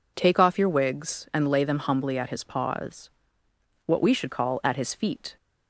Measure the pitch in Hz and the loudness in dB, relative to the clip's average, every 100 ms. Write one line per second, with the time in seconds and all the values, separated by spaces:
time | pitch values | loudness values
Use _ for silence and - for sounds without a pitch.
0 | _ - 180 180 180 190 196 147 135 143 | _ 2 2 6 4 4 0 2 0 -2
1 | 160 - - 156 143 143 143 147 - 135 | -8 -12 -4 0 2 2 2 0 0 0
2 | 139 131 123 - - 131 127 - - - | 0 -4 -4 -8 -6 -4 -4 -4 -8 -14
3 | - _ _ _ _ _ _ _ - 160 | -20 _ _ _ _ _ _ _ -2 2
4 | 202 254 139 - 123 131 - 127 120 - | 2 0 -2 -4 -2 0 -2 -2 -6 -4
5 | - - - - _ _ | -4 -4 -12 -20 _ _